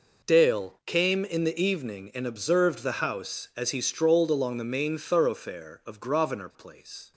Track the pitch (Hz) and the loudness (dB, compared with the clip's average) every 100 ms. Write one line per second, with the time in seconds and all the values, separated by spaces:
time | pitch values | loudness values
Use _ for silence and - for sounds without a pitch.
0 | _ _ - 165 147 107 95 _ - 170 | _ _ 4 6 6 4 -4 _ -2 0
1 | 180 190 196 165 165 165 196 185 123 98 | 2 0 -2 0 0 0 0 0 -4 -8
2 | 98 127 127 110 123 180 180 127 127 120 | -8 -6 -6 -4 2 4 4 2 -4 -2
3 | 147 104 90 - - - 123 131 117 - | -4 -4 -8 -12 -12 -6 -4 -2 -4 0
4 | 160 170 160 143 123 120 117 131 151 156 | 4 6 4 2 0 -2 -4 -4 -4 -4
5 | - 175 139 110 - 90 80 82 - 107 | 0 2 2 0 -8 -10 -14 -14 -14 -12
6 | 123 151 151 117 90 _ 87 78 - - | -2 0 0 -4 -10 _ -20 -20 -18 -20
7 | - | -18